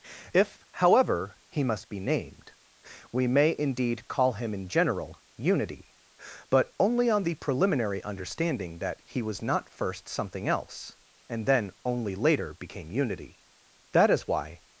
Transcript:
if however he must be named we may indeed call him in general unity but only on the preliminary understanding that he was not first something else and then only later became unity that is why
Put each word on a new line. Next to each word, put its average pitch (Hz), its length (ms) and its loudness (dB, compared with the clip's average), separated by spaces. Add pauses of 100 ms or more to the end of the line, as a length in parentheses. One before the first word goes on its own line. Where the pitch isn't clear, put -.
(320)
if - 380 2
however 156 760 4
he 147 160 -2
must 117 240 -2
be 101 120 -8
named 113 540 -4 (580)
we 127 160 0
may 143 320 4
indeed 127 480 -2
call 131 260 2
him 107 180 -4
in 98 160 -6
general 92 540 -2 (160)
unity 113 560 -2 (560)
but 131 300 4
only 240 320 2
on 208 100 2
the 175 140 0
preliminary 127 680 0
understanding 98 760 -4
that 90 260 -6
he - 160 -4
was 107 220 -6
not 135 260 -2
first - 400 -6
something 101 380 -6
else - 500 -6 (320)
and 113 160 -6
then 113 280 2 (120)
only 120 300 -2
later 104 400 0
became 82 360 -12
unity 101 540 -4 (460)
that 196 180 6
is 160 180 0
why 78 340 -4 (200)